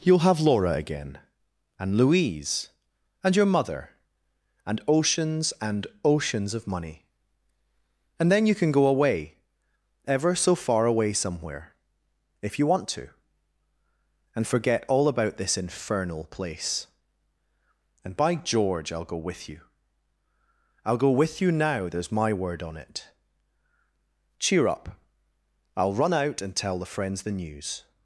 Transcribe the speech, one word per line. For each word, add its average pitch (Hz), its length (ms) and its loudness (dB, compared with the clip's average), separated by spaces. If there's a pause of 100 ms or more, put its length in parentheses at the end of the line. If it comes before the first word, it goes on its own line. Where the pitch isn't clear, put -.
You'll 180 260 6
have 165 120 4
Laura 107 320 4
again, 73 460 -6 (580)
and 95 180 -2
Louise, 123 720 0 (540)
and 190 120 2
your 208 100 4
mother, 123 460 -2 (760)
and 107 220 -4
oceans 156 760 0
and 104 240 -4 (180)
oceans 117 520 2
of 110 120 -8
money 85 380 -8 (1120)
and 170 120 4
then 214 140 4
you 214 80 4
can 170 180 2
go 139 140 6
away, 131 480 2 (720)
ever 139 300 2
so 180 180 4
far 113 320 2
away 113 260 2
somewhere, 82 640 -6 (680)
if - 160 -6
you 147 80 2
want 165 200 0
to, 65 220 -10 (1300)
and 113 100 -2
forget 120 420 0
all 139 200 2
about 123 300 0
this - 200 -4
infernal 90 680 -6
place. - 600 -8 (1160)
And 92 120 -10
by 165 200 2
George 95 560 0
I'll 85 180 -8
go 85 80 -6
with 82 320 -8
you! 76 120 -16 (1200)
I'll 117 140 0
go 135 100 4
with 139 320 2
you 185 100 4
now 151 380 0
there's 87 220 -6
my 107 200 2
word 92 300 -4
on 80 160 -10
it. - 300 -14 (1300)
Cheer 160 300 2
up. - 320 -6 (760)
I'll 95 180 2
run 147 200 2
out 143 300 0
and 95 120 -8
tell 95 220 -2
the 90 160 -8
friends 98 300 -4
the 107 80 -4
news." 80 540 -8 (200)